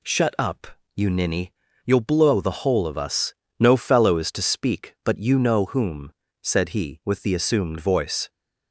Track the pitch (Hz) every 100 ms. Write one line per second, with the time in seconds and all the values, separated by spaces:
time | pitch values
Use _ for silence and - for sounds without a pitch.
0 | - - 160 - 110 - - - _ -
1 | 101 90 87 82 90 _ _ _ - 127
2 | 113 151 151 113 90 - 135 120 82 73
3 | 73 - - _ _ _ 117 127 - 127
4 | 107 82 80 - - - 135 85 - _
5 | - 107 110 135 123 110 95 135 104 73
6 | 71 _ _ _ - 101 87 110 76 73
7 | - 101 101 87 - 110 85 80 90 90
8 | 71 - - _ _ _ _